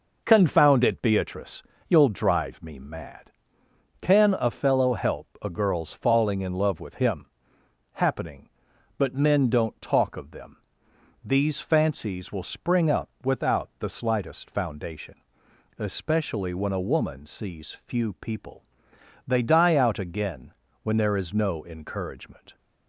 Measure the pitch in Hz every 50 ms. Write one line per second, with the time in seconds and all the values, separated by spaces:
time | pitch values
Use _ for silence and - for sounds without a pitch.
0 | _ _ _ _ _ - 226 214 185 151 - 170 147 147 139 127 117 113 95 -
1 | - 113 110 101 87 - - - 64 - - - _ _ _ _ _ _ 175 160
2 | 147 123 98 - 110 98 87 82 78 69 - - - 82 76 65 67 71 80 80
3 | 78 - - - - - _ _ _ _ _ _ _ _ _ _ _ _ _ _
4 | - - 185 214 214 208 190 - 127 120 - - - 135 135 131 131 127 120 95
5 | - 113 85 73 - _ _ - - 101 85 95 104 98 92 85 80 - - -
6 | - 123 113 117 110 104 101 95 95 92 90 92 98 101 92 - 82 73 - -
7 | 127 117 95 78 - _ _ _ _ _ _ _ _ _ _ _ _ _ _ -
8 | 180 156 - - 98 80 71 67 - _ _ _ _ _ _ _ _ _ _ _
9 | 135 127 - 135 147 151 147 143 135 120 117 120 113 107 _ _ - - - 127
10 | 104 - - - 73 76 - - - - - _ _ _ _ _ _ _ _ _
11 | _ _ _ _ - 104 135 135 143 156 147 - - _ 160 156 156 160 151 -
12 | - 110 92 90 92 - - 95 87 - - - _ 170 180 180 165 156 131 90
13 | - _ _ _ - 131 135 - 156 135 120 - - _ _ _ - 98 - -
14 | 117 113 113 107 90 80 76 - - _ _ 101 92 80 76 76 90 85 82 80
15 | - - - _ _ _ _ _ _ _ _ _ _ _ _ - 110 95 - -
16 | - - 156 165 151 - - 107 92 90 90 90 101 101 95 95 92 101 143 160
17 | 120 85 69 69 71 - - - 113 95 87 80 78 - - - _ _ - 120
18 | 117 107 95 _ - 113 110 107 - - 65 - _ _ _ _ _ _ _ _
19 | - - - _ _ - 127 127 120 113 156 165 175 175 165 143 127 117 104 -
20 | 95 87 82 104 104 95 78 65 65 80 _ _ _ _ _ _ _ 110 113 110
21 | 107 104 104 98 92 85 101 107 107 98 85 78 73 85 82 80 78 - - 104
22 | 90 80 69 65 - - - - _ - - _ _ _ _ _ _